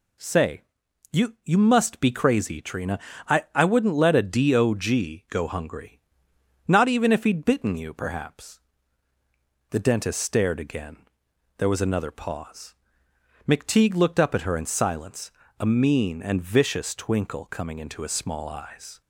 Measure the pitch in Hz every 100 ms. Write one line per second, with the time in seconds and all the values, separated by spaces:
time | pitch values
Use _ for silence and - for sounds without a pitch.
0 | _ _ - 170 107 71 _ _ _ _
1 | _ 156 240 _ - 175 214 240 - -
2 | 131 123 139 113 - 78 - 95 90 98
3 | - - - 156 - 139 170 240 220 147
4 | 143 147 101 110 143 123 117 104 95 127
5 | 82 78 _ 95 82 92 78 76 71 _
6 | _ _ _ _ _ _ - 196 247 240
7 | 226 220 220 170 147 269 107 85 80 -
8 | - 80 78 _ - - _ _ _ _
9 | _ _ _ _ _ _ _ 110 113 117
10 | 90 - - 117 95 82 73 80 76 -
11 | _ _ _ _ _ - 101 98 95 92
12 | 76 - - 76 - - - _ _ _
13 | _ _ _ _ - 147 - 220 220 180
14 | 170 170 151 - 95 82 80 - 98 80
15 | 90 - - _ _ _ 110 117 139 143
16 | 98 82 95 98 85 117 143 90 - -
17 | - 110 98 71 - - 82 78 78 -
18 | 78 - - 78 76 76 - - - -